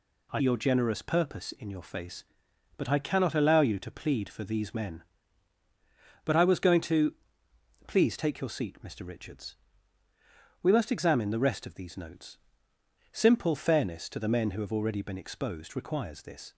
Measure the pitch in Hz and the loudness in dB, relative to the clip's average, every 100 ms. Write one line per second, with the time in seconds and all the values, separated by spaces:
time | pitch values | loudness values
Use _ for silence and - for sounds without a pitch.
0 | _ _ _ 117 131 120 139 127 120 104 | _ _ _ 0 0 2 2 2 2 -2
1 | - 170 147 95 - - 104 95 - 98 | 0 0 0 -6 -10 -10 -8 -8 -8 -8
2 | 87 - _ _ _ _ _ - 139 143 | -8 -14 _ _ _ _ _ -8 -2 -2
3 | - 190 180 151 147 160 139 98 - - | 0 0 2 4 4 6 4 0 -6 -6
4 | 151 127 101 - 101 110 104 117 101 85 | -2 -2 -4 -8 -4 -2 -2 -4 -6 -8
5 | _ _ _ _ _ _ _ _ _ _ | _ _ _ _ _ _ _ _ _ _
6 | - _ - 156 180 175 185 175 - 160 | -20 _ 0 4 4 4 4 4 4 2
7 | 151 - _ _ _ _ _ _ - 196 | 2 -2 _ _ _ _ _ _ 0 2
8 | 139 - 156 147 123 - 107 - 92 - | 2 2 -4 -2 -8 -6 -8 -6 -14 -12
9 | 90 87 - 71 - - _ _ _ _ | -12 -12 -14 -16 -18 -20 _ _ _ _
10 | _ _ _ - _ _ 180 220 214 220 | _ _ _ -20 _ _ 4 4 2 0
11 | 170 139 104 113 131 101 95 - 90 - | 2 2 2 2 0 0 -10 -12 -10 -10
12 | 80 - - - _ _ _ _ _ _ | -10 -12 -20 -20 _ _ _ _ _ _
13 | _ - 226 240 170 151 - 156 104 82 | _ 4 6 6 2 0 2 4 2 -4
14 | - 110 107 120 110 92 101 107 110 104 | -8 -4 0 2 2 -2 -4 -2 -2 -2
15 | 98 95 - - 131 82 82 131 - 151 | -4 -8 -10 -6 -6 -6 -8 -10 -4 -6
16 | 95 78 - 73 - | -4 -10 -14 -16 -16